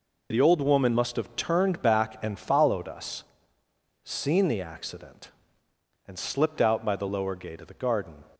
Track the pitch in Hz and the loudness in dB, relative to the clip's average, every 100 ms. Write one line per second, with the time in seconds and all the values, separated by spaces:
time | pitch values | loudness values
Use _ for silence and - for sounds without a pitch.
0 | _ _ _ 117 147 170 139 139 127 117 | _ _ _ 4 4 4 4 4 4 2
1 | 120 - 104 - - 170 196 175 117 110 | 0 -2 -4 -8 -2 0 2 2 2 2
2 | 110 - 110 101 - 143 147 95 85 85 | 0 -4 -6 -6 0 4 4 2 -4 -10
3 | - - - _ _ _ _ _ _ _ | -10 -12 -14 _ _ _ _ _ _ _
4 | - - 143 175 180 107 85 80 - - | -12 -6 0 2 2 0 -4 -10 -12 -12
5 | 69 - - _ _ _ _ _ _ _ | -16 -20 -20 _ _ _ _ _ _ _
6 | - 92 - - 156 - 113 113 110 98 | -16 -12 -6 0 0 4 2 2 0 -2
7 | 98 101 98 90 90 80 78 - 127 113 | -2 -2 -2 -6 -10 -12 -16 -6 -2 -2
8 | 85 76 73 | -4 -16 -20